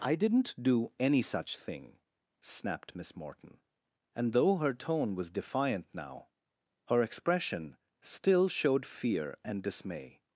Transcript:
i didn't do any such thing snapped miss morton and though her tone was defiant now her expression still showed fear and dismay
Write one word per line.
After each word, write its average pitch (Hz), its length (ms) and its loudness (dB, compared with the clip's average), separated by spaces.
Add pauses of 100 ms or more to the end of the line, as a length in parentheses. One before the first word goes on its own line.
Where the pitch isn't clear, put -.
i 139 120 2
didn't 220 460 2
do 120 380 4
any 135 220 4
such - 360 -2
thing 67 420 -12 (420)
snapped - 540 -6
miss 87 200 -10
morton - 440 -12 (560)
and 117 180 0
though 170 240 4
her 147 160 0
tone 131 420 -2
was 90 140 -4
defiant 101 640 -2
now 69 360 -10 (580)
her 120 160 4
expression 113 720 -2 (240)
still 185 480 4
showed 135 360 2
fear 82 580 -2
and 104 180 -4
dismay 87 600 -6 (140)